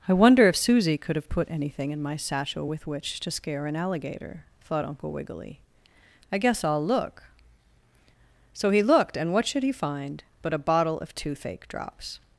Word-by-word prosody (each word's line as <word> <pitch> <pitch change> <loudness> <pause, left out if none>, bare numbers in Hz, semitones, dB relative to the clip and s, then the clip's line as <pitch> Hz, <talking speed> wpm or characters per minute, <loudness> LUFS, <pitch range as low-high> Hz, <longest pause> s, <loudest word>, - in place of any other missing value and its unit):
"I 190 - +4
wonder 230 +4 +10
if 180 - +4
Susie 215 -10 +4
could 160 +2 -5
have 150 -1 -5
put 170 -2 -2
anything 145 -2 -5
in 150 0 -6
my 145 +1 -5
satchel 140 0 -4
with 155 +1 -7
which 145 0 -5
to 175 - -5
scare 150 -1 -5
an 150 - -4
alligator," 165 -2 -6 0.2
thought 155 -2 -1
Uncle 130 - -9
Wiggily. 75 -2 -11 0.7
"I 195 - 0
guess 235 -3 +2
I'll 150 -1 0
look." - - -1 1.3
So 205 - 0
he 205 +1 +5
looked, 315 +8 +4
and 160 +3 -2
what 225 +2 +2
should 280 +2 -1
he 270 - +2
find 145 - -6 0.2
but 165 - -4
a 155 - 0
bottle 160 +2 +2
of - - -13
toothache 145 -2 -8
drops. - - -10
155 Hz, 185 wpm, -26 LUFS, 145-190 Hz, 1.3 s, wonder